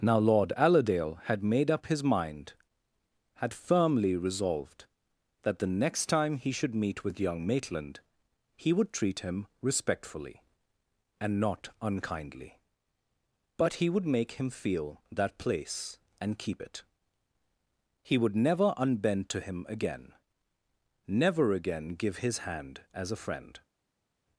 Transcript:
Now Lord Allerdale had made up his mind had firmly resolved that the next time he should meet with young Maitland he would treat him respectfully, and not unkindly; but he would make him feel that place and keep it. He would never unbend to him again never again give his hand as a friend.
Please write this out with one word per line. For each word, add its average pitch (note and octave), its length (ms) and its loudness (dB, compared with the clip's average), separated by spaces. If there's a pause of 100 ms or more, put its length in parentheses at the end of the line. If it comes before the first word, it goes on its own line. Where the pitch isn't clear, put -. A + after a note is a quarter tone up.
Now A2+ 140 6
Lord G#2+ 400 6
Allerdale G#2+ 680 4
had G#2 180 0
made B2 260 2
up D#3 160 -2
his D3 180 -2
mind D#2+ 500 -2 (840)
had A#2 180 -4
firmly C#3+ 640 2
resolved F2+ 680 -2 (560)
that G2+ 160 -2
the G2 100 -2
next G2 400 0
time D3+ 300 2
he C3 140 -2
should B2+ 240 -2
meet G#2 280 -2
with F#2 160 -4
young E2+ 260 -2
Maitland F2 540 -4 (560)
he - 180 0
would G3 200 2
treat G2 280 -2
him F#2+ 260 -4 (160)
respectfully, - 800 -4 (760)
and G#2 200 0
not G#2 300 -2 (120)
unkindly; D#2 760 -6 (1000)
but E3 180 4
he E3+ 160 2
would F#3 160 0
make A#2 320 0
him C3 100 -2
feel E2 600 -4
that - 260 -2
place - 640 -4 (200)
and G#2 200 -4
keep - 240 -6
it. - 220 -14 (1200)
He - 160 2
would A2 200 2
never E3+ 400 4
unbend G#2+ 540 2
to F#2+ 100 -4
him F2+ 260 -8
again C#2 460 -6 (960)
never D3 420 4
again E2 380 -2
give F2+ 300 -4
his A#2+ 280 -4
hand D2 360 -10 (100)
as F#2 180 -6
a A2 80 -6
friend. - 400 -10 (800)